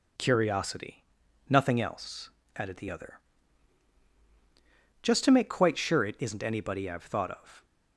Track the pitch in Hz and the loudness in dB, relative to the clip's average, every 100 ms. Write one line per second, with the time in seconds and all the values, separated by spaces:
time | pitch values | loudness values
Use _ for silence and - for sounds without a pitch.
0 | _ - - 120 110 98 95 - - - | _ -6 0 2 2 -2 -4 -10 -14 -18
1 | _ _ _ _ _ 135 135 120 104 - | _ _ _ _ _ 2 4 0 -2 -8
2 | - - - _ _ - 98 92 98 85 | -14 -14 -16 _ _ -10 -10 -8 -10 -10
3 | - - _ _ _ _ _ _ _ _ | -14 -18 _ _ _ _ _ _ _ _
4 | _ _ _ _ _ _ _ _ _ _ | _ _ _ _ _ _ _ _ _ _
5 | - 240 - 262 - - 180 - - 160 | 0 2 6 6 4 2 2 2 0 2
6 | 101 - 117 101 110 110 104 95 95 85 | 0 -4 -8 -6 -4 -4 -4 -6 -6 -10
7 | - 107 90 - - - _ _ _ | -6 -4 -4 -8 -18 -20 _ _ _